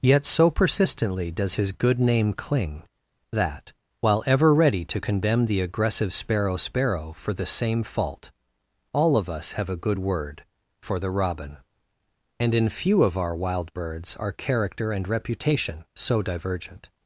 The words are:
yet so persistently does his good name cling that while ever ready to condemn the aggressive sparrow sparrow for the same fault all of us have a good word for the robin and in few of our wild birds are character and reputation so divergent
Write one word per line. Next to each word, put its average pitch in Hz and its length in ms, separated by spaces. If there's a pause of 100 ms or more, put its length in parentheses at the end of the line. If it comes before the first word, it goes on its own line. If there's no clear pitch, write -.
yet 139 240
so 165 240
persistently 101 800
does 92 260
his 98 160
good 123 280
name 117 340
cling 82 500 (480)
that 85 400 (280)
while 107 260
ever 139 280
ready 143 320
to - 140
condemn 107 480
the 104 140
aggressive 104 540
sparrow 101 420
sparrow 90 560
for - 220
the 92 120
same 113 380
fault - 480 (640)
all 147 240
of 85 100
us 80 260
have 95 140
a 92 80
good 98 240
word 85 460 (360)
for 95 200
the 95 100
robin 85 480 (800)
and 117 160
in 113 160
few 190 320
of 95 160
our 85 180
wild 90 380
birds 85 440
are 104 160
character 110 600
and 95 160
reputation 113 760 (100)
so 117 260
divergent 90 680 (140)